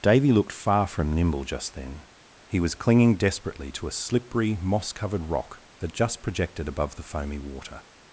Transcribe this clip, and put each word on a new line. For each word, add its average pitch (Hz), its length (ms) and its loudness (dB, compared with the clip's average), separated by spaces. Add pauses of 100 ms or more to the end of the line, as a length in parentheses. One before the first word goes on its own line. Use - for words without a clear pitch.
Davy 131 300 6
looked 104 200 4
far 101 360 0
from 76 260 -2
nimble 80 300 2
just - 320 -8
then. 69 280 -12 (440)
He 95 140 -2
was 85 140 0
clinging 117 420 6
desperately 85 560 -2
to - 160 -8
a - 40 -6
slippery 113 680 -2
moss 98 320 -2
covered 92 360 -6
rock - 320 -4 (180)
that 80 140 -6
just - 300 -2
projected 87 460 -4
above 73 260 -4
the - 80 -14
foamy 73 360 -6
water. 69 420 -12 (320)